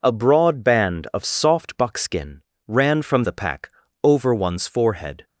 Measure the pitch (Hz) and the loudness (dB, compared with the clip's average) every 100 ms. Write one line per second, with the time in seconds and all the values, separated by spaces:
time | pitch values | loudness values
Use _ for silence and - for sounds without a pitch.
0 | 127 113 120 151 170 143 113 117 98 85 | 0 2 4 4 4 2 2 2 2 -2
1 | 78 101 - - 156 165 - - 120 - | -6 -8 -6 0 2 0 -2 -4 -4 -4
2 | - 90 73 69 _ _ - 110 143 151 | -6 -6 -8 -16 _ _ -2 0 2 0
3 | 147 131 110 - 92 69 - _ _ _ | 0 0 0 -4 -6 -6 -14 _ _ _
4 | 143 147 127 113 92 87 - 120 113 95 | 2 4 2 0 -2 -4 -6 0 0 -2
5 | 76 67 _ _ | -10 -12 _ _